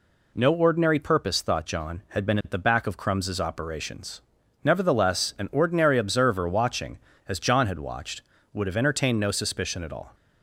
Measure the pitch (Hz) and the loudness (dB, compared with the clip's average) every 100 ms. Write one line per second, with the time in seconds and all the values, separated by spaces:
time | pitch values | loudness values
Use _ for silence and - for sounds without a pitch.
0 | _ _ _ 117 127 170 165 165 165 156 | _ _ _ 2 2 4 4 4 2 2
1 | - 156 - - - 85 80 85 78 87 | 2 0 2 -2 0 0 0 -6 -6 -10
2 | - 107 101 104 - 95 117 117 107 92 | -6 -4 0 0 -2 -2 2 2 0 -4
3 | - 98 92 90 80 76 80 78 - 50 | 0 0 0 -2 -4 -4 -8 -6 -8 -10
4 | - - _ _ _ _ 139 175 180 120 | -14 -16 _ _ _ _ 2 2 4 4
5 | 92 92 - - 98 139 170 170 156 127 | 4 2 -4 -6 -4 0 0 4 4 4
6 | 104 123 127 95 87 98 120 - 60 - | 2 2 2 2 0 0 0 -2 -10 -12
7 | _ _ - 98 - 127 113 82 67 62 | _ _ -8 -4 2 2 0 -4 -8 -10
8 | 76 - _ _ _ 104 95 95 143 143 | -10 -14 _ _ _ -4 -2 0 0 0
9 | 135 113 104 - 107 - 90 95 80 - | 0 2 0 -2 -4 -4 -6 -6 -8 -10
10 | 50 _ _ _ | -14 _ _ _